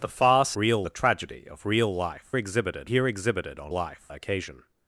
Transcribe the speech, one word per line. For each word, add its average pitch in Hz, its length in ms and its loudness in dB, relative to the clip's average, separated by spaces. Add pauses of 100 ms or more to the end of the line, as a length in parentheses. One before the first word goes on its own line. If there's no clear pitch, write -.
The 127 60 -6
farce 131 500 6
real 107 300 2
the 85 60 -4
tragedy - 580 -2
of - 160 -18
real 107 300 2
life 87 420 -4
exhibited 98 540 -4
here 123 220 0
exhibited 95 540 -4
on 76 140 -8
life 85 420 -6
occasion. 76 560 -6 (240)